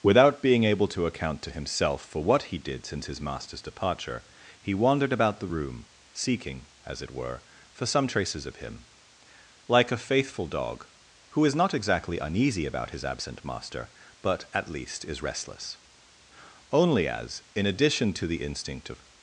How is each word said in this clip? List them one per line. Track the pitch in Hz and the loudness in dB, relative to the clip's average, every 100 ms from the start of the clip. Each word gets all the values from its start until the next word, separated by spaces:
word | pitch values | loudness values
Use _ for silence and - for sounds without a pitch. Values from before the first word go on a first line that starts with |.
Without | 101 107 143 139 | 8 10 8 6
being | 135 120 | 4 6
able | 110 101 101 | 6 4 2
to | - | 2
account | 85 - 80 73 | -2 0 -4 -4
to | - | -8
himself | 78 73 - 80 67 | -8 -6 0 0 0
for | - 80 | -4 -2
what | 82 143 | 2 2
he | - 82 | 0 -8
did | 69 65 | -6 -8
since | - 76 | -8 -10
his | 73 71 | -8 -8
master's | 73 65 - - | -8 -8 -10 -12
departure, | 80 - 95 80 - 60 - - - - | -14 -4 -4 -4 -6 -10 -12 -20 -20 -10
he | - | -4
wandered | 98 123 143 139 | 2 2 4 2
about | 123 110 101 | 2 2 0
the | 95 | -4
room, | 82 69 60 58 - _ | -4 -4 -8 -16 -20 _
seeking, | - - 120 - 65 65 _ - | -6 -2 -2 -4 -12 -14 _ -12
as | 69 | -10
it | 69 | -10
were, | 64 62 64 - - - | -8 -8 -8 -14 -20 -20
for | - 123 | -8 -2
some | 147 135 | 0 0
traces | 110 92 80 67 | 0 -2 -6 -10
of | - | -12
him, | 60 55 - - _ _ - - - - - | -12 -14 -18 -20 _ _ -20 -20 -20 -20 4
like | 120 120 | 4 4
a | 120 | -2
faithful | - 135 135 - 82 | 2 0 0 -6 -4
dog, | 76 60 64 - - _ _ _ | -4 -4 -8 -16 -20 _ _ _
who | 147 | 2
is | 151 | 4
not | 143 185 | 4 0
exactly | 139 101 87 - 85 | 0 0 0 0 -6
uneasy | 76 90 139 98 69 | -2 0 2 0 -4
about | 64 60 | -4 -6
his | 67 | -6
absent | 67 64 - 60 | -6 -6 -10 -10
master, | 67 58 - 62 - - - - | -10 -10 -8 -10 -12 -18 -20 -6
but | 98 87 - | -2 -2 -2
at | 101 87 | -4 -4
least | 73 64 - | -8 -8 -10
is | - 71 | -8 -6
restless. | 71 - 58 50 - - _ _ - _ - - - - - | -6 -6 -10 -14 -16 -16 _ _ -20 _ -20 -20 -20 -20 0
Only | 143 175 123 71 | 4 6 4 2
as, | 57 58 - - | -2 -8 -14 -6
in | 104 101 | 0 0
addition | 95 147 - 110 | 4 2 4 0
to | 87 85 | 0 -2
the | 82 | -2
instinct | 71 71 - 67 - | -4 -6 -8 -10 -12
of | - - - | -16 -16 -20